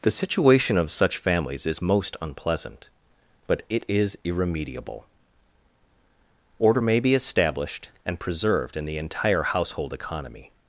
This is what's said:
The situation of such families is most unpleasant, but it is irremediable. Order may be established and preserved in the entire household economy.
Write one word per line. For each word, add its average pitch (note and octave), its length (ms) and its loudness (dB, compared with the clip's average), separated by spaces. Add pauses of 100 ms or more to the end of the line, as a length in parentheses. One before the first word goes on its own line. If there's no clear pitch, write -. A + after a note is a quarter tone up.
The G#2+ 80 4
situation C3+ 680 4
of E2 100 0
such - 280 0
families D2 500 -2
is D#2+ 140 -2
most F#2+ 400 0
unpleasant, D#2 680 -6 (560)
but F2+ 240 0
it A2+ 180 -2
is G2+ 360 0
irremediable. D2+ 800 -4 (1500)
Order A#2 240 6
may A2+ 200 4
be B2+ 140 4
established D#2 760 0 (160)
and F2+ 120 -4
preserved E2 600 -2
in D2+ 80 -4
the D2+ 100 -4
entire E2 460 0
household D#2+ 500 -2
economy. C2 600 -10 (160)